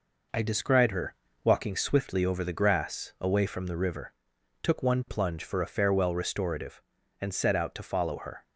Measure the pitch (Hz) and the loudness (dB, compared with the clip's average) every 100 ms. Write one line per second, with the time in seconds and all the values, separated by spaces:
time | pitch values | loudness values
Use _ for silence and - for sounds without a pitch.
0 | _ _ _ 117 110 104 - 131 120 92 | _ _ _ -4 -2 -4 4 4 4 2
1 | 73 _ _ _ 110 104 107 95 - 139 | -4 _ _ _ 4 4 2 -4 2 0
2 | - 95 90 92 87 85 101 87 73 - | 2 0 2 0 -4 2 2 2 0 -8
3 | - _ 92 101 98 95 92 85 92 85 | -12 _ 0 2 0 -4 -4 -2 -2 -2
4 | 65 _ _ _ _ _ - - 127 127 | -12 _ _ _ _ _ -2 0 0 0
5 | 123 - 92 82 - 95 85 - 101 95 | -2 -2 -2 -2 -4 -4 -2 0 2 2
6 | 90 87 87 - 90 78 69 - _ _ | 2 0 -4 -4 -4 -4 -8 -12 _ _
7 | _ _ 98 - 113 92 85 - - 95 | _ _ -6 -2 0 0 -2 -8 -6 -2
8 | 85 73 - - _ | -2 -4 -10 -14 _